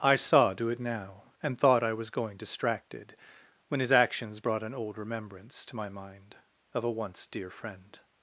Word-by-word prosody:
I 140 0 +8
saw 110 - +6
do 115 +4 -2
it 120 +1 -3
now, 105 -5 -6 0.2
and 135 -5 -2
thought 130 -4 +7
I 115 -1 +1
was 110 0 -6
going 110 -4 -4
distracted, - - -4 0.5
when 145 - -1
his 130 0 0
actions 120 -4 +4
brought 110 0 -1
an 110 +3 -7
old 110 -4 -6
remembrance 105 0 -8
to - - -13
my 105 -2 -5
mind 100 +1 -15 0.4
of 120 - -2
a 120 - +1
once 110 -5 -5
dear 90 -1 -8
friend. 100 -2 -13
110 Hz, 190 wpm, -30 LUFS, 100-120 Hz, 0.5 s, I